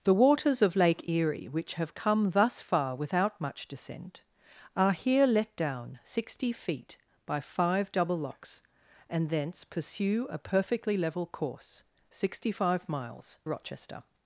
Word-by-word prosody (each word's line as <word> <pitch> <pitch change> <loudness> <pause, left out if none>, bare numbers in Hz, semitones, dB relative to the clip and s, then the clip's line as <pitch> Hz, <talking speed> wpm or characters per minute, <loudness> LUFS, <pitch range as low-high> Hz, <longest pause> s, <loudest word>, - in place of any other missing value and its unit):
The 190 -2 +7
waters 270 +1 +6
of 195 -3 +5
Lake 170 -2 +4
Erie, 165 -6 0
which 160 +4 -4
have 165 -2 -4
come 210 -2 +2
thus 205 +6 +4
far 135 -7 0
without 180 +7 0
much 140 -2 -6
descent, - - -11 0.5
are 190 +1 +4
here 260 +9 +4
let 215 -3 +2
down 130 -5 -4
sixty 235 +2 -3
feet 165 - -6 0.3
by 145 - -2
five 185 +5 0
double 180 -1 +1
locks, 145 -4 -8 0.5
and 165 -1 0
thence 160 +2 -3
pursue 200 - -1
a - - -6
perfectly 210 +2 0
level 175 -1 -1
course, 170 - -7 0.3
sixty 200 +3 -3
five 180 -3 0
miles, 140 -7 -7
Rochester. - - -7
180 Hz, 145 wpm, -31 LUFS, 160-210 Hz, 0.5 s, The